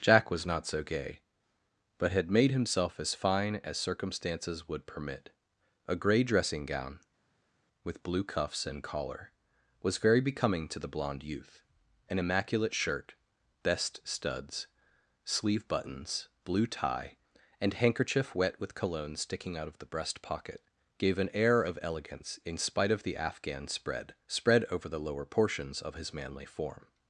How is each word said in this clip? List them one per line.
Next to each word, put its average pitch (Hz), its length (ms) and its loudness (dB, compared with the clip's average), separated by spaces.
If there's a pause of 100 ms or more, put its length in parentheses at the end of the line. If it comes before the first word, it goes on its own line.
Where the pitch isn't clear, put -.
Jack 113 300 8
was 85 160 -2
not 82 180 0
so 78 160 -2
gay, 71 380 -6 (800)
but 98 120 4
had 92 200 2
made 120 180 8
himself 117 500 0
as - 140 -4
fine 101 500 0
as 78 140 -6
circumstances 87 880 -4
would 76 200 -6
permit. 71 420 -8 (580)
A 92 80 0
gray 104 280 4
dressing 87 420 2
gown, 69 340 -4 (840)
with - 180 -8
blue 90 220 0
cuffs - 400 -4
and 71 180 -8
collar, - 500 -6 (500)
was 95 160 0
very 113 220 6
becoming 113 480 0
to - 100 -8
the 76 100 -6
blonde 71 340 -4
youth; - 400 -10 (460)
an 92 100 0
immaculate 95 540 2
shirt, - 440 -4 (480)
best - 380 0
studs, - 640 -6 (600)
sleeve 107 420 0
buttons, - 640 -4 (140)
blue 98 220 2
tie, - 520 -4 (420)
and 101 140 2
handkerchief 123 600 2
wet 92 240 2
with - 160 -6
cologne 78 400 -2
sticking 90 440 -6
out 78 100 -6
of 78 80 -14
the - 160 -14
breast - 300 -6
pocket, - 400 -8 (340)
gave 95 220 2
an 92 160 0
air 117 260 6
of 85 220 -2
elegance 80 640 -8
in 82 100 -4
spite 98 340 0
of 110 120 2
the - 160 -4
afghan 73 500 -6
spread - 460 -6 (120)
spread 117 440 4
over 87 180 -2
the 78 120 -4
lower 73 260 -4
portions - 560 0
of 76 140 -8
his 78 180 -8
manly 69 320 -8
form. - 400 -8 (240)